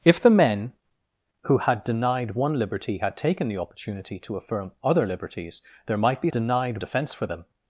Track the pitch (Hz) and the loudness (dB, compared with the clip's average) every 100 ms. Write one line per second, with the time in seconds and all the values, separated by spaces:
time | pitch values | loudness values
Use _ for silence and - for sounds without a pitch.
0 | 165 170 240 214 139 104 117 _ _ _ | 6 6 6 8 6 2 -4 _ _ _
1 | _ _ _ _ - 135 - 120 - 113 | _ _ _ _ 2 2 4 0 -2 0
2 | 123 127 117 104 143 147 101 101 - 98 | 0 -2 -4 -2 0 0 -2 -4 -4 -2
3 | 98 - 151 185 135 98 87 - - 98 | -4 -2 -2 0 -2 -4 -6 -8 -8 -8
4 | - 98 - 98 - 107 95 _ 131 170 | -8 -12 -8 -8 -4 -6 -6 _ 0 2
5 | 107 92 90 - 85 - - - - 107 | 0 -4 -8 -10 -10 -12 -16 -18 -4 0
6 | 113 135 170 123 113 127 127 104 92 127 | 0 0 -2 0 0 0 -2 -6 -4 -4
7 | 147 - 87 82 - _ | -4 -6 -6 -6 -10 _